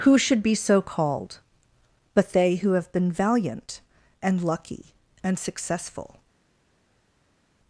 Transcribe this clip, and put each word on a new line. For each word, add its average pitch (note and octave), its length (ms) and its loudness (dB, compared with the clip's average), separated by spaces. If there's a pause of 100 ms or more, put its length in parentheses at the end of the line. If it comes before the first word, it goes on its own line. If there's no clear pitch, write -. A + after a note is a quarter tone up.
Who C4+ 160 6
should B3 240 2
be A3 140 2
so G3 260 2
called C#3+ 600 -4 (720)
but - 180 2
they F3+ 220 4
who F#3+ 180 0
have F3+ 180 -2
been F3+ 200 0
valiant, G3 720 -2 (380)
and F#3 220 0
lucky - 460 -6 (380)
and F#3 120 -2
successful? - 840 -10 (1500)